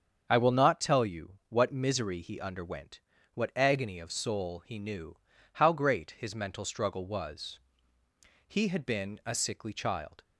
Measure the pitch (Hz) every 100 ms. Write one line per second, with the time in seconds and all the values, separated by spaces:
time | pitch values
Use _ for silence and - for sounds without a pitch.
0 | _ _ _ 120 123 123 147 170 - 139
1 | 110 82 85 95 _ 113 123 139 131 127
2 | 104 90 87 104 95 92 87 76 - -
3 | _ _ _ - 113 - 139 139 117 90
4 | 85 - 127 104 90 87 - 113 104 98
5 | 80 82 _ _ _ - 156 160 143 120
6 | - - 113 107 98 95 98 - 101 92
7 | 92 101 80 78 - - _ _ _ _
8 | _ _ _ _ _ 202 214 180 127 107
9 | 98 104 113 120 - 110 110 - 117 90
10 | 76 - _